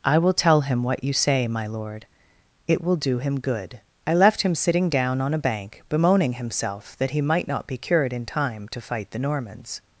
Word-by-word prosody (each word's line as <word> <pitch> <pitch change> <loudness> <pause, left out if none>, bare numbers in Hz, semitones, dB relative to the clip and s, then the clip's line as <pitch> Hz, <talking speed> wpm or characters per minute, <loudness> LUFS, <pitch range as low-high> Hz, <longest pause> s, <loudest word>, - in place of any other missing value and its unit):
"I 155 - +4
will 180 +3 +4
tell 160 -4 +5
him 130 -4 -1
what 130 +1 -2
you 140 +1 -1
say, 135 -3 +3
my 110 -1 -4
lord; 110 0 -8 0.6
it 165 +1 +2
will 180 +2 +2
do 135 -6 -1
him 140 +1 -2
good. 125 -3 -5 0.3
I 160 - +2
left 195 +5 +6
him 190 -4 +1
sitting 175 +2 +2
down 130 -3 +1
on 135 +3 -1
a - - +1
bank 110 -9 -4
bemoaning 170 -2 +3
himself 110 -4 -5
that 135 0 -1
he 150 - -1
might 160 +4 +1
not 140 - -4
be 130 - -6
cured 140 -2 +1
in 120 -1 -6
time 120 -8 -4
to 120 - -8
fight 110 -3 -7
the 110 - -7
Normans." 140 -5 -5
135 Hz, 215 wpm, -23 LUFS, 120-155 Hz, 0.6 s, left